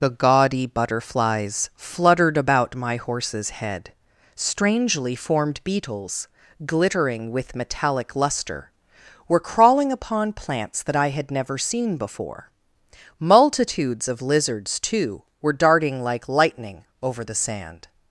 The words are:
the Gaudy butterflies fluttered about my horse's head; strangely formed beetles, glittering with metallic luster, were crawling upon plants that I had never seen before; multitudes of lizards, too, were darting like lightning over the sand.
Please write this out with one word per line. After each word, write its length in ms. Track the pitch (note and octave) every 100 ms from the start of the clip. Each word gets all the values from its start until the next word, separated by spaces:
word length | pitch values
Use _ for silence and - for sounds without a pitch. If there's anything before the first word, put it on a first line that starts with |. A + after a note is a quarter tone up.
the 80 | C3+
Gaudy 560 | B2 C3 C3+ C3+ C3
butterflies 1040 | B2+ A#2+ A#2 A2+ - C3 A2+ A2 G2+ - -
fluttered 600 | _ - - F3 F3 E3
about 400 | D#3 C3+ C3+ A#2+
my 200 | C3 A#2+
horse's 560 | A#2+ - A#2+ - A2 G#2
head; 420 | - A2 F#2 - _ _ _ _
strangely 800 | - - - G3+ A3+ B3 E3 B2
formed 480 | - - D#3 D3 C#3+
beetles, 640 | - G3 D#3+ G#2 F#2 - - _ _ _
glittering 640 | D3+ D#3+ F#3 F#3+ C#3 A2+ A2+
with 240 | B2 -
metallic 600 | B2 A#2+ - D3 C3+ A#2
luster, 560 | C3+ C#3+ - - D2+ - _ _ _ - - _
were 120 | E3+
crawling 520 | - - A#3 C#4 C#4
upon 420 | C4 - A3 G#3+
plants 480 | G#3+ - B2+ G#2+ -
that 140 | -
I 140 | C#3+ C#3+
had 200 | C#3+ C#3
never 300 | C3+ C3 C3+
seen 380 | - A#3 A#3 D#3+
before; 520 | G2+ - E2 - - _ _ _ _ - - _
multitudes 880 | D#3+ G#3+ D4 - A#3+ - C3+ A#2 B2+
of 160 | A#2+
lizards, 560 | C3 D3+ C#3 A2 G2 -
too, 420 | - A3 C3+ F#2+ _ _
were 140 | D3+
darting 480 | C#3 D#3+ D#3+ D3+ C3
like 260 | A#2+ A#2+ -
lightning 560 | C#3 D#3+ - A2 F#2 _ _
over 200 | C3 A#2+
the 120 | A2
sand. 520 | G#2+ - G#2 E2 E2+ - _ _